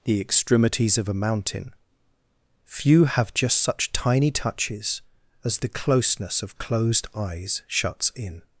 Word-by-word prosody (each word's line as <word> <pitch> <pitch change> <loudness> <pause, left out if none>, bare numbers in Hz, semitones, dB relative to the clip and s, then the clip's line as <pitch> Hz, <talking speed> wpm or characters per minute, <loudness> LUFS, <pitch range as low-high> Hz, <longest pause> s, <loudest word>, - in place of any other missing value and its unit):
The 110 -3 -2
extremities 115 +1 +2
of 110 -3 -5
a 105 - -5
mountain 105 -1 -5 0.9
few 155 +4 +2
have 125 - -2
just - - +4
such - - +2
tiny 135 +4 0
touches 105 -5 -4 0.4
as 115 -3 +4
the 125 - -6
closeness 130 -2 +2
of - - -14
closed 115 -1 0
eyes 95 -3 -5
shuts - - 0
in. 95 -9 -13
115 Hz, 135 wpm, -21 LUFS, 105-125 Hz, 0.9 s, just